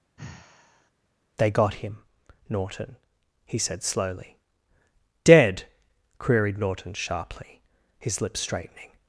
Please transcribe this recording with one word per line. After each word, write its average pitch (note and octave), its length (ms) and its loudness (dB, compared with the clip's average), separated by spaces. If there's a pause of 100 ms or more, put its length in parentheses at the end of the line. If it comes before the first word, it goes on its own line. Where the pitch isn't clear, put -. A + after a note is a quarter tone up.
(1400)
"They A2 140 2
got G#2 240 2
him, G#2+ 260 -12 (480)
Norton," G2+ 460 -6 (500)
he - 140 -8
said - 240 -6
slowly. - 540 -6 (880)
"Dead?" C3 400 8 (520)
queried G#2 420 0
Norton F#2+ 340 -6
sharply, - 680 -10 (380)
his - 220 -6
lips G#2 180 -6
straightening. - 540 -10 (160)